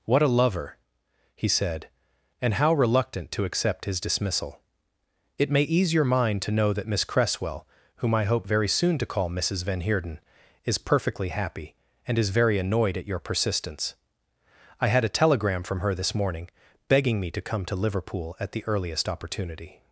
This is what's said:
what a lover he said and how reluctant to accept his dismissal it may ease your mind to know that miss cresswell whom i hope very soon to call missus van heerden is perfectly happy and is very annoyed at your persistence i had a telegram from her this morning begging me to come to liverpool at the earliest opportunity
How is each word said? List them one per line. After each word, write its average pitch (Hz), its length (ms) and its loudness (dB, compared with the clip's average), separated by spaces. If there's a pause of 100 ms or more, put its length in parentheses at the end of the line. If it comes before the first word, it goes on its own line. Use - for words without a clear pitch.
what 135 180 4
a 147 40 4
lover 120 500 0 (580)
he - 120 -2
said 85 400 -2 (540)
and 117 140 0
how 151 180 2
reluctant 120 580 0
to 101 140 -2
accept - 400 -4
his 95 160 -4
dismissal - 600 -4 (760)
it 143 120 2
may 147 140 4
ease 165 280 2
your 156 140 4
mind 120 380 2
to 107 80 -2
know 107 200 4
that 101 160 -2
miss 104 160 0
cresswell 87 640 -2 (300)
whom 113 160 0
i 110 100 2
hope 104 220 0
very 107 220 2
soon 175 320 2
to 113 60 0
call 92 220 -2
missus 90 360 -4
van 92 180 -2
heerden 85 400 -2 (420)
is 113 140 -2
perfectly 110 520 0
happy 85 460 -6 (300)
and - 100 0
is 107 140 2
very 110 300 4
annoyed 98 360 0
at 92 120 -6
your 92 120 -4
persistence - 760 -4 (840)
i 127 60 2
had 117 180 4
a 107 120 -2
telegram 104 480 2
from 92 160 -4
her 98 160 0
this 90 180 -4
morning 90 360 -2 (380)
begging 131 320 4
me 87 120 -4
to 95 100 -4
come 98 240 -4
to 98 100 -4
liverpool 92 640 -4
at 101 120 -6
the 107 140 -6
earliest 92 420 -2
opportunity 85 760 -8 (100)